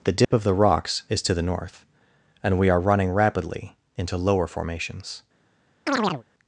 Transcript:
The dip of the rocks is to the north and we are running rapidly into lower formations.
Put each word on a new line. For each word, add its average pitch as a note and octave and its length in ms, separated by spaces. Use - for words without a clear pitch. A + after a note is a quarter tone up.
The - 80
dip B2 240
of A2+ 120
the G2+ 80
rocks F#2 560
is G#2+ 140
to - 100
the E2+ 100
north F2 420
and F#2+ 160
we F#2+ 120
are F2+ 100
running G2 300
rapidly F#2 680
into F2+ 180
lower F2+ 320
formations. E2+ 760